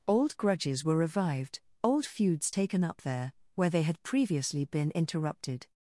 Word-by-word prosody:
Old 245 +10 +4
grudges 155 - +1
were 160 0 +3
revived, 160 -5 -1 0.2
old 280 +6 +3
feuds 180 -8 +1
taken 195 -2 +1
up 165 - -6
there, 130 -1 -4 0.2
where 180 -2 +3
they 170 -2 +3
had 165 +1 -1
previously 155 - +1
been 150 +2 -1
interrupted. 155 -6 -3
165 Hz, 155 wpm, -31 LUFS, 145-195 Hz, 0.2 s, Old